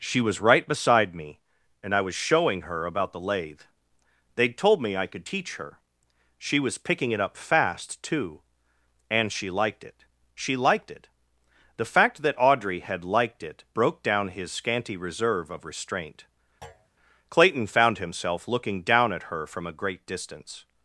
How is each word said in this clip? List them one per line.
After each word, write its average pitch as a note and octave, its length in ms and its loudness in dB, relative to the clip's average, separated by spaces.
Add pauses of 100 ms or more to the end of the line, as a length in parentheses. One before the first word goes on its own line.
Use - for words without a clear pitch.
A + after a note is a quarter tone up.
"She - 160 0
was G2+ 220 0
right A2+ 260 6
beside A#2 460 2
me, D2+ 240 -12 (460)
and G2 100 -2
I G2+ 80 4
was F#2 140 -4
showing D#3 460 2
her E2 260 -6
about F2+ 260 -4
the F2+ 60 -12
lathe. F2 420 -4 (720)
They'd A#2+ 240 0
told G3+ 240 4
me G2+ 160 -2
I F#2+ 80 0
could F2+ 220 -14
teach - 320 -8
her. - 240 -12 (580)
She C#3+ 220 0
was B2+ 180 -2
picking D3 320 -2
it G#2 100 0
up F#2+ 160 -2
fast, - 640 0
too. F#2+ 400 -4 (720)
And A2 220 0
she F#2+ 180 -6
liked G2+ 320 -2
it. - 220 -20 (320)
She C3 200 -4
liked C#3 360 0
it" - 160 -20 (720)
The A2+ 120 -4
fact F#3+ 320 4
that D3 160 0
Audrey A#2+ 400 4
had F2+ 240 -6
liked A2 400 0
it D#2 220 -14 (100)
broke B2 300 2
down G2+ 240 2
his F2 240 -10
scanty A#2 440 -4
reserve F2 540 -2
of D#2+ 140 -10
restraint. E2 600 -10 (1040)
Clayton C#3+ 380 4
found A#2 280 4
himself F2 500 -6
looking G#2+ 360 -4
down A#2 320 4
at - 180 -10
her D#2 140 -6
from E2+ 200 -10
a D#2+ 140 -12
great F#2+ 260 -6
distance. - 600 -12 (180)